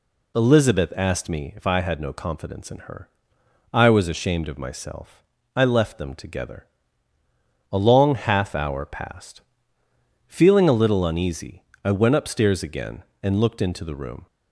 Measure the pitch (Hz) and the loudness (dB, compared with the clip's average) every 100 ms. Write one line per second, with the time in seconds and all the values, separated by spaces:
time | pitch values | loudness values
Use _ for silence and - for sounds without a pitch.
0 | _ _ _ 117 117 151 135 95 85 - | _ _ _ 0 6 6 6 2 0 -2
1 | 95 90 - 80 71 - 95 92 90 78 | -2 -2 -4 -8 -8 -6 -2 -2 -2 -6
2 | 71 - 87 80 80 67 - - - - | -6 -8 -8 -8 -10 -14 -14 -16 -16 -18
3 | - _ _ _ _ _ _ 117 117 107 | -20 _ _ _ _ _ _ 4 6 4
4 | 85 80 98 85 76 71 65 - 73 - | 2 -4 -4 -4 -6 -8 -12 -12 -14 -14
5 | - _ _ _ _ - 131 120 104 - | -18 _ _ _ _ -2 2 2 0 -6
6 | 69 67 82 71 62 - _ _ _ _ | -12 -12 -12 -10 -10 -14 _ _ _ _
7 | _ _ _ _ _ _ _ 98 104 127 | _ _ _ _ _ _ _ 0 6 6
8 | 147 127 - 98 101 73 73 67 71 - | 6 2 0 0 0 -4 -6 -6 -10 -12
9 | - - - - _ _ _ _ _ _ | -12 -14 -20 -20 _ _ _ _ _ _
10 | _ _ _ - 170 202 175 113 110 98 | _ _ _ 4 6 6 4 4 2 2
11 | 87 82 90 82 69 - _ _ 101 98 | 0 0 -2 -4 -12 -18 _ _ -4 0
12 | 113 147 - - 104 92 76 71 55 58 | 2 2 -2 0 0 0 -4 -10 -10 -12
13 | _ _ 98 98 113 - 95 87 80 69 | _ _ -2 0 0 0 -6 -4 -10 -10
14 | 64 65 - _ _ | -10 -12 -18 _ _